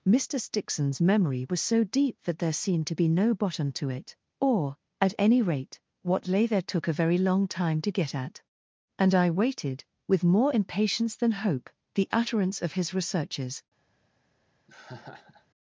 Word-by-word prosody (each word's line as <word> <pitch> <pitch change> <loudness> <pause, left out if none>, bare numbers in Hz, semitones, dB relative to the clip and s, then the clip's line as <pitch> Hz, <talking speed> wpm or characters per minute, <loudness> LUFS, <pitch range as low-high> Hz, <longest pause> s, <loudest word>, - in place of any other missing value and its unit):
Mister 260 +7 +2
Stixon's 150 - -2
memory 170 -9 +2
was 180 +2 -1
so 230 0 +3
deep 265 +5 -1
that 175 -2 -4
there 165 -2 -1
seemed 165 -2 -1
to 165 - -3
be 170 +1 +2
no 195 +9 +3
bottom 170 -8 -2
to 145 -4 -4
it, 130 - -10 0.2
or, 185 - +1 0.2
at 195 -1 +3
any 230 +5 +5
rate, 145 -9 -4 0.2
what 185 +1 -1
lay 195 +5 +3
there 205 -5 0
took 175 -2 -3
a 165 - +1
very 170 +3 +2
long 190 +1 +2
time 170 -3 -1
to 205 - -1
get 170 -8 -2
at. 130 -2 -7 0.6
And 190 -1 +4
I 180 -1 +5
waited, 170 - -2 0.2
with 190 -2 +2
more 205 +11 +5
impatience 215 +1 0
than 225 -3 0
hope, 145 -11 -1 0.3
the 195 -1 +1
utterance 220 -5 0
of 170 - -3
his 185 0 -2
researches. 150 -8 -3
185 Hz, 165 wpm, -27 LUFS, 160-210 Hz, 0.6 s, any